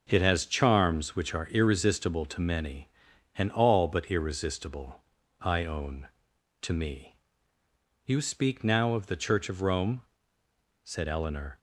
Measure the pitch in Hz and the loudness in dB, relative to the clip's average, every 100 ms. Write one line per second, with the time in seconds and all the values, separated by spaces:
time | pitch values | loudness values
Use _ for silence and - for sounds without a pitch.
0 | - 101 92 90 - - 131 107 90 80 | 2 4 4 2 0 2 6 6 4 2
1 | 76 - 82 82 80 113 110 95 104 92 | -4 -6 -4 -6 -2 2 4 4 2 2
2 | 95 82 76 - 87 82 78 69 - _ | -2 -4 -6 -4 -2 -2 -4 -10 -16 _
3 | _ _ _ - 101 - 120 101 85 87 | _ _ _ -4 -2 4 6 6 4 -2
4 | - 87 78 73 80 - 73 71 65 - | -2 -2 -2 -4 -6 -6 -10 -10 -12 -16
5 | _ _ _ _ 92 85 85 76 71 67 | _ _ _ _ -2 -2 -2 -6 -8 -10
6 | 67 _ _ _ _ _ - 82 78 69 | -14 _ _ _ _ _ -6 -4 -4 -8
7 | - _ _ _ _ _ _ _ _ _ | -16 _ _ _ _ _ _ _ _ _
8 | - 135 143 - 135 131 110 113 117 117 | -4 -4 -4 -2 -2 0 2 2 2 -2
9 | 98 87 - 104 - 92 95 92 98 127 | -4 -8 0 0 0 -2 0 2 0 -4
10 | _ _ _ _ _ _ _ _ - - | _ _ _ _ _ _ _ _ -12 -6
11 | 76 80 78 73 73 - | -4 -2 -4 -6 -10 -12